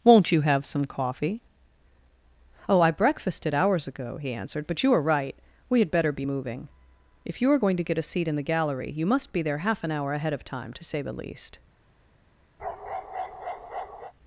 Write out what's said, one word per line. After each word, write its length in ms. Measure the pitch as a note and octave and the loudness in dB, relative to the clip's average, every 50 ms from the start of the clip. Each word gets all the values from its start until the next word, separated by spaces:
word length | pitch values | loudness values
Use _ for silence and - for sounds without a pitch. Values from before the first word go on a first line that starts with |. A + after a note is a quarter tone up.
| _ | _
Won't 280 | A#3+ A#3 G#3+ E3+ - | 10 10 10 8 6
you 100 | F3 D#3 | 2 4
have 240 | C#3+ D3+ C#3 C#3 C#3 | 4 4 2 2 0
some 200 | - - D3 C#3+ | -2 -2 -2 -2
coffee?" 580 | - - - C3 B2 C3 - D3 E3 G#3 A#3 _ _ _ _ _ _ _ _ _ _ _ _ _ _ _ _ _ _ _ _ _ _ _ - - - | -2 -4 -4 -4 -4 -2 -2 -4 -4 -4 -6 _ _ _ _ _ _ _ _ _ _ _ _ _ _ _ _ _ _ _ _ _ _ _ -12 0 4
"Oh, 100 | G3+ F3+ | 6 6
I 140 | E3 E3 D#3 | 6 4 4
breakfasted 600 | - G3+ C4+ D#4 - - F#3 - - - D#3 C#3+ | 4 2 2 2 2 -4 -4 -4 -2 -2 -2 0
hours 320 | C#3+ E3+ G3+ G3 E3 - - | 2 2 2 2 0 -2 -6
ago," 280 | - - B2+ A#2 - | -8 -8 -8 -8 -8
he 160 | - C#3+ C3+ A#2+ | -6 -6 -6 -6
answered. 320 | A#2 F#2+ - - D3+ D3 | -6 -6 -6 -6 -8 -4
"But 160 | - E3+ - | -4 -2 2
you 120 | - C4+ B3+ | 4 4 4
are 100 | E3+ C3+ | 4 4
right. 340 | D#3+ D#3 C#3+ C#3 C3+ - - _ _ _ _ _ _ | 2 0 0 0 -6 -10 -14 _ _ _ _ _ _
We 120 | B3 B3 | 2 2
had 100 | G#3+ D#3 | 2 4
better 220 | - E3+ D#3+ D3+ C#3+ | 2 2 2 2 -2
be 120 | C#3 | -2
moving. 460 | C3+ C#3 C#3 C#3 C3 B2 A2+ B2+ - - - _ - _ _ _ _ _ _ _ _ | -4 -4 -4 -4 -4 -6 -8 -8 -12 -16 -18 _ -20 _ _ _ _ _ _ _ _
If 160 | - - - | -10 -4 0
you 100 | A#3+ C4+ | 2 4
are 80 | D4 | 4
going 220 | C4+ G#3+ G3 F#3 | 4 4 2 2
to 60 | E3+ E3 | 0 0
get 160 | - E3 D#3+ | -2 -2 -2
a 80 | D#3+ | -2
seat 180 | - - F3+ E3+ | -2 -2 -2 0
in 80 | D#3+ D3+ | 0 -2
the 80 | D3 | -2
gallery, 500 | C#3 D#3 D#3+ E3 D#3+ D3 C#3 B2+ B2 - | -2 -2 0 0 0 -2 -2 -4 -6 -6
you 140 | D3 D#3 D#3+ | -4 -2 0
must 260 | F#3 B3 C#4 - - | 0 0 0 -2 -4
be 120 | - F3 D#3 | -4 -4 -2
there 140 | D#3 C#3+ | -2 -4
half 260 | D3 E3+ G#3+ A3 - - | -2 -2 -2 -2 -2 -4
an 80 | D#3+ | -4
hour 200 | D#3 D3 C#3+ C#3 | -2 -2 -2 -2
ahead 220 | C#3+ D3 D3+ D#3+ D3 | -4 -2 -2 -2 -4
of 100 | C3 - | -4 -6
time, 300 | - - B2+ A2 A2 A#2+ | -10 -10 -10 -10 -10 -12
to 100 | - E3+ | -10 -8
say 180 | - - D3 | -6 -6 -4
the 100 | C3+ B2+ | -6 -6
least. 480 | - - - - - - - - - - _ _ _ _ _ _ _ _ _ _ _ _ _ _ _ _ _ _ _ _ - - - - - - - - - - - - - - - - - - - - - - - - - - - - - - _ _ - | -8 -8 -10 -10 -12 -12 -14 -16 -16 -18 _ _ _ _ _ _ _ _ _ _ _ _ _ _ _ _ _ _ _ _ -10 -10 -10 -10 -12 -10 -10 -10 -10 -10 -8 -8 -8 -8 -10 -12 -12 -12 -12 -12 -14 -12 -10 -10 -10 -12 -14 -16 -16 -18 _ _ -20